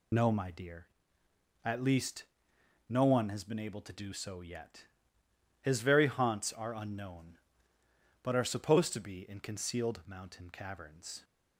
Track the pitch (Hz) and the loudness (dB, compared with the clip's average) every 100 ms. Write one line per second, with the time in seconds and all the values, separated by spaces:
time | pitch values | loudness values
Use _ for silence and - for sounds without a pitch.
0 | _ 113 117 107 92 87 90 85 - _ | _ 2 4 2 -2 -10 -14 -14 -18 _
1 | _ _ _ _ _ _ 113 120 131 131 | _ _ _ _ _ _ -4 0 4 4
2 | - - - _ _ _ _ _ - 120 | 2 -10 -20 _ _ _ _ _ -2 4
3 | 135 131 104 101 92 110 107 101 - 95 | 6 6 4 -4 -6 -6 -6 -8 -12 -10
4 | 101 95 - 92 87 85 76 - - _ | -8 -8 -10 -10 -10 -12 -14 -20 -20 _
5 | _ _ _ _ _ _ 139 127 123 143 | _ _ _ _ _ _ 0 2 6 6
6 | 143 127 123 104 - 113 113 113 107 101 | 6 2 0 0 -6 -6 -8 -6 -6 -8
7 | 98 85 85 85 _ _ _ _ _ _ | -10 -12 -18 -20 _ _ _ _ _ _
8 | _ _ - 123 120 123 - 151 - 117 | _ _ 0 2 2 -2 6 6 6 -4
9 | 101 92 92 98 - 104 - 120 117 110 | -8 -12 -12 -12 -10 -6 -4 0 -2 -4
10 | - 92 92 - 90 - 98 95 78 80 | -10 -12 -14 -14 -16 -12 -10 -10 -14 -16
11 | - - _ _ _ | -14 -14 _ _ _